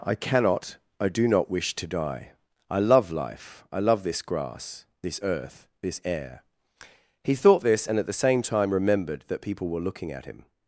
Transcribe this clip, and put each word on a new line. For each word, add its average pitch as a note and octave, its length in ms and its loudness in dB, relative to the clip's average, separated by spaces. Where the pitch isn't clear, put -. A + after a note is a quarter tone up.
"I G#2 120 0
cannot, - 600 0
I G2+ 100 0
do A#2 180 2
not G2+ 240 2
wish - 240 -4
to - 100 -8
die. D#2 460 -6
I F#2+ 100 0
love G#2+ 320 6
life, C2+ 600 -8
I F#2 80 -4
love G#2 240 2
this E2+ 180 -4
grass, C#2 640 -8
this F2 180 -8
earth, D#2 460 -6
this F2+ 240 -6
air..." C#2+ 380 -8
He C#3 100 2
thought F#3+ 280 6
this, A2 220 2
and - 140 0
at B2 60 -2
the - 160 -6
same C3 200 4
time G#2 320 0
remembered F#2+ 540 0
that - 140 -6
people G2 260 -6
were E2+ 140 -4
looking F2 280 -6
at C2+ 140 -10
him. A#1+ 220 -16